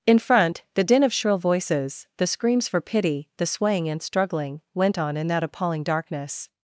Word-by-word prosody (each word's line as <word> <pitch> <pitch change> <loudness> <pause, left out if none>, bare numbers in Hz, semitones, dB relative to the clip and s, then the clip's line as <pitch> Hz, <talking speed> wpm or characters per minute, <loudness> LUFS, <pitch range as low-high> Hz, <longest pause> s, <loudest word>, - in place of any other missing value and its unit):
In 230 0 +9
front, 225 -8 +3
the 195 - +3
din 245 +8 +6
of 265 -5 +3
shrill 210 -4 +2
voices, 175 -6 -1
the 180 - +1
screams 235 +6 +1
for 175 -5 -1
pity, 155 -9 -2
the 175 - -1
swaying 190 -1 0
and 155 +1 -5
struggling, 160 -6 -2
went 190 +1 +1
on 150 -2 -2
in 155 +2 -3
that 170 -1 0
appalling 165 -1 -3
darkness. 155 -3 -4
175 Hz, 190 wpm, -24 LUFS, 155-205 Hz, -, In